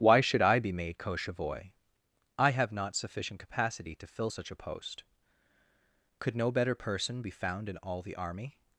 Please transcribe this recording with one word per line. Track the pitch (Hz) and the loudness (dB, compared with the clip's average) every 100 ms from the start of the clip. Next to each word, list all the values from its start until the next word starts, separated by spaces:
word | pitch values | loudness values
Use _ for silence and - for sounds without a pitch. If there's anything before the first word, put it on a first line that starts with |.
Why | 110 123 | 10 8
should | 131 110 | 8 6
I | 95 120 | 6 6
be | 104 | 2
made | 87 85 - | -2 -4 -4
Koschevoi? | - 87 - 90 - - 95 _ _ _ _ _ _ | -4 -4 -4 -4 -4 -4 -10 _ _ _ _ _ _
I | - 139 | 2 2
have | 131 117 | 4 0
not | 104 101 | 0 -4
sufficient | - - - - 98 | -4 -6 -6 -8 -10
capacity | - - 113 - 85 82 | -8 -2 -2 -2 -10 -12
to | 92 | -12
fill | - 110 | -4 -4
such | - 87 | -4 -12
a | 92 | -10
post. | - - - - _ _ _ _ _ _ _ _ _ _ _ _ | -8 -8 -10 -12 _ _ _ _ _ _ _ _ _ _ _ _
Could | 131 113 | -4 0
no | 117 | 0
better | 127 123 | 2 0
person | 120 - 98 - 123 | 0 -4 -4 -4 -6
be | 107 | -8
found | - 92 95 107 | -4 -4 -4 -6
in | 90 | -8
all | 95 90 | -6 -6
the | 92 - | -6 -6
army?" | 87 90 131 _ _ | -6 -6 -10 _ _